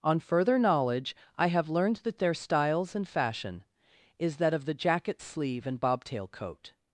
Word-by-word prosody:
On 155 +1 +3
further 180 +10 +3
knowledge 135 - +2 0.2
I 175 - +4
have 170 -2 +1
learned 185 +8 +2
that 230 0 -5
their 175 -3 +2
styles 160 +4 0
and 200 -2 -3
fashion 105 - -3 0.5
is 165 -3 -2
that 160 -2 +3
of 155 -4 -2
the 155 - -1
jacket 170 +6 0
sleeve 135 -5 -5
and 130 -1 -4
bobtail 125 -6 -2
coat. - - -12
160 Hz, 175 wpm, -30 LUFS, 130-175 Hz, 0.5 s, I